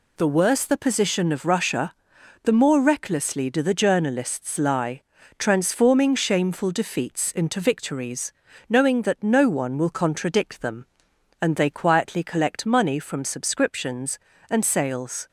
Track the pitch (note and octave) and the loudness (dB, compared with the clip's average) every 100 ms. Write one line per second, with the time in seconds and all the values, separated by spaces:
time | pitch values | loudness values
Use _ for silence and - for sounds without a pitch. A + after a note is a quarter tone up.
0 | _ - D#3+ D3 G3 C4+ - C#4 C4+ A3 | _ -2 0 2 2 0 -2 -2 -2 0
1 | G3 - E3+ C#3+ D#3+ F3+ - A#2+ D#3+ _ | -2 0 -2 -2 0 0 0 -4 -6 _
2 | _ _ - _ - A3+ C#4 D4+ C4 D4 | _ _ -20 _ 0 4 6 6 4 0
3 | - D#3 - - C3 D#3+ D3+ G3 G#3 F#3 | -2 -4 -2 -4 -2 -2 -2 2 2 4
4 | D#3 B2 B2 - - - C#3+ C3 A#2+ B2+ | 2 -2 -6 -10 -8 -2 0 0 -2 -8
5 | _ _ - _ - F#3+ F3+ - A#3+ C4 | _ _ -20 _ 0 2 0 2 4 6
6 | C#4 C4 - F#3+ F#3 E3+ F#3+ F3+ A3 - | 4 0 0 0 0 -2 -2 -2 -4 -4
7 | B2 - - - E3 G3+ F3+ - - C#3 | -4 -4 -6 -2 -2 0 -2 -2 -6 -8
8 | B2 B2 - _ _ - _ A#3+ C#4 B3+ | -6 -8 -10 _ _ -20 _ 4 4 2
9 | G#3 - G#3 B3 C#4 C#3+ B2 C#3 E3+ - | 0 0 2 4 4 2 -2 0 -2 0
10 | E3+ D#3 F3 G3+ - - B2 A2+ - _ | -2 0 0 -2 -2 -6 -8 -8 -18 _
11 | _ _ _ _ E3+ D#3 D3 - F3 D#3+ | _ _ _ _ -2 2 0 0 2 2
12 | - F3 E3 E3 D#3 - A3 B3 F3+ C#3+ | 2 -6 -4 -2 -2 -2 0 2 2 -2
13 | - C#3 C#3 - - - C4 - C3+ B2 | -6 -8 -6 -6 -6 -2 -2 -2 -8 -6
14 | C3+ - _ _ _ A3+ G#3 F#3+ C#3 B2+ | -8 -10 _ _ _ -2 0 0 -2 -4
15 | B2 - - | -8 -10 -10